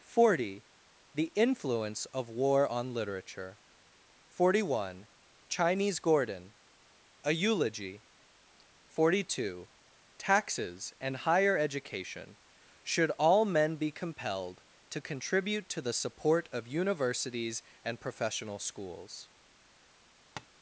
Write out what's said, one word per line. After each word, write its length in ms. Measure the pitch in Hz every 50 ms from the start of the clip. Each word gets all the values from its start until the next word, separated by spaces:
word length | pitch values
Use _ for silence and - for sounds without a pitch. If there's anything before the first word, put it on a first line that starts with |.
Forty, 640 | - - - 233 233 226 185 139 120 101 95 101 - _ _ _ _ _ _ _ _ _ -
THE 180 | 143 165 160 _
INFLUENCE 680 | 202 226 254 262 - - 139 120 113 110 107 107 - -
OF 200 | - - 131 123
WAR 400 | 117 113 117 135 139 139 139 143
ON 240 | - 120 120 123 127
LITERATURE. 680 | 120 117 107 101 98 95 - - - 101 92 92 101 - _ _ _ _ _ _ _ _ _ _ _ _ _
Forty 440 | _ - - 180 180 185 214 214 160
one, 360 | 131 110 101 92 90 90 104 - _ _ _ _ _ _ _
CHINESE 520 | _ - - 175 170 185 196 202 202 180 -
GORDON. 560 | - 165 156 147 127 104 98 90 90 98 - _ _ _ _ _ _ _ _ _ _ _ _ _ -
A 80 | 147
eulogy. 760 | 165 160 180 220 226 185 139 113 107 110 101 92 95 107 _ _ _ _ _ _ _ _ _ _ _ _ - _ _ _ _
Forty 460 | _ - - 160 165 175 202 185 - -
two, 360 | - 120 98 90 90 92 - _ _ _ _ _ _ _ _ _
TAXES 760 | - - - 196 208 - - - - 110 90 87 95 - - - _
AND 180 | 127 135 135
HIGHER 380 | 123 - 165 165 190 196 202 196
EDUCATION. 840 | 160 151 151 139 139 - - - 95 92 - - 87 87 101 104 _ _ _ _ _ - - - - _
Should 280 | - - 180 165 151
all 340 | - - 151 160 185 214 220
men 320 | 208 175 156 151 156 160
be 140 | 143 156 151
compelled 720 | - - 185 170 156 - 123 113 98 95 92 90 92 - - _ - _ _ _
to 100 | - 151
contribute 680 | - - 156 131 - - 185 190 185 208 214 214 190 -
to 120 | - 175
the 120 | 127 123 117
support 560 | - - 123 - - - 151 160 170 165 -
of 160 | - 120 113
universities 920 | 120 135 165 185 196 202 151 135 123 123 - - 127 117 120 117 117 113 - - - - - _
and 160 | 117 120 -
professional 560 | - 131 - - 117 110 - - 113 107 101
schools? 720 | 101 - - - - 98 92 85 87 90 104 - - - - _ _ _ _ _ _ _ _ _ _ _ _ _ _ _ _ _ _ _ _ _ - - _ _ _